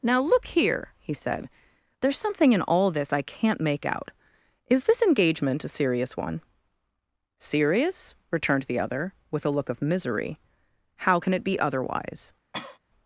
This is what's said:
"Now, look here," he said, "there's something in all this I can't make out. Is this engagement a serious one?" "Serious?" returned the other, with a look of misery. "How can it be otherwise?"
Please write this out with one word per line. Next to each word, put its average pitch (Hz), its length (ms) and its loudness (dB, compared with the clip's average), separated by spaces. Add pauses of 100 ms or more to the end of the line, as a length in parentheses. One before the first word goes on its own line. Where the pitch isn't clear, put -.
"Now, 247 160 4
look 339 280 2
here," - 500 0
he - 160 -8
said, - 360 -4 (520)
"there's 277 160 2
something 339 360 2
in 185 100 4
all 180 280 2
this 147 220 -2
I 143 80 0
can't - 400 -2
make 147 240 -2
out. - 240 -4 (580)
Is 254 180 2
this - 180 2
engagement 160 600 2
a - 60 -6
serious 127 480 -2
one?" 160 240 -4 (960)
"Serious?" 175 800 -2 (160)
returned 139 320 0
the 120 160 -4
other, 135 340 -4 (160)
with 151 160 -4
a 147 60 2
look 143 180 -2
of 123 120 -6
misery. 151 580 -2 (560)
"How 180 240 2
can 185 160 0
it 185 100 -2
be 190 160 -2
otherwise?" - 720 -4 (760)